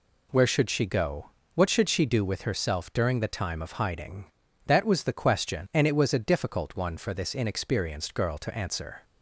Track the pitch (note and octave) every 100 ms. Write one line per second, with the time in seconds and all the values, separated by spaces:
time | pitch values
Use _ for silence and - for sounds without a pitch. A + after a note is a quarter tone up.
0 | _ _ _ C3 B2 - A2+ - G2+ G2+
1 | D#2 D2 - _ _ - F#3+ - G3 -
2 | C3+ A#2 F#2+ F#2+ - G2 - F#2 - -
3 | A#2+ B2+ G#2+ - F2+ D#2+ D#2+ - G#2 F2
4 | - F#2+ G2 _ _ _ - D3+ A3 F#3
5 | - - C3+ G#2+ - E2 F2 D#3+ D3 D3
6 | C#3 B2+ G#2+ F3 A#2 - D2+ - F2 F2
7 | - F#2+ F2 C3 A2+ - - B2 E2 D2+
8 | - - F2+ D2+ - A2+ F#2 - C#2+ -
9 | _ _